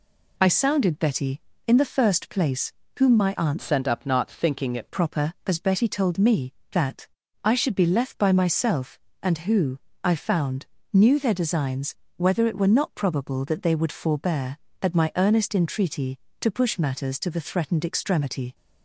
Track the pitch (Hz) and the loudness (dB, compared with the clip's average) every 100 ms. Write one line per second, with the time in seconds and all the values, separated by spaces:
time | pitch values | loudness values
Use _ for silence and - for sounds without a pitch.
0 | _ _ _ _ 185 - 269 302 208 151 | _ _ _ _ 2 2 0 2 0 0
1 | 151 - 135 143 - - - 240 277 - | -2 -2 -6 -6 -12 -10 2 2 4 2
2 | 226 180 - 202 156 131 - _ - - | 2 0 -4 -2 0 -2 -6 _ -20 0
3 | 269 226 196 196 160 151 - 139 131 120 | 4 4 2 0 -2 -2 -2 -2 0 -2
4 | 135 127 - - 160 139 127 123 - - | 0 0 0 -2 -2 -2 -4 -4 -6 -2
5 | 165 156 151 - - 165 - 190 233 - | -2 0 -4 -4 -6 -2 -2 0 -2 0
6 | 185 170 220 202 127 _ _ 185 135 - | -2 2 2 2 -4 _ _ -2 -2 -6
7 | - _ _ _ 208 247 277 196 170 190 | -20 _ _ _ -2 0 0 0 2 2
8 | 254 - 196 185 180 - 240 151 131 - | -2 0 2 2 2 0 0 -2 -4 -14
9 | - _ 185 165 170 220 139 131 - - | -20 _ -2 -2 0 0 0 -4 -14 -6
10 | 180 165 - 175 139 131 - - _ 190 | -2 -2 0 0 0 -4 -10 -20 _ 4
11 | 220 285 254 185 165 160 139 131 139 - | 6 4 0 -2 -2 -2 -2 -4 -8 -12
12 | - - 175 190 226 - 196 233 294 - | -20 -2 0 2 0 0 2 2 0 -2
13 | 190 151 135 131 135 156 165 160 160 - | -2 -2 -4 -6 -2 -2 0 0 -2 -2
14 | 165 151 185 151 127 139 - _ 185 175 | -2 0 -2 -2 -4 -8 -16 _ -2 2
15 | 156 180 196 220 - 190 170 - 180 - | 0 2 2 2 0 -2 -2 -2 -4 -2
16 | 131 131 - _ 226 - 247 - 147 131 | -6 -6 -16 _ -4 0 -2 0 -2 -2
17 | 135 135 156 160 - 180 156 160 175 - | -4 -4 -6 -6 -4 -4 -2 -2 -2 -6
18 | - 170 139 - 127 - _ _ | -2 -2 -2 -6 -8 -10 _ _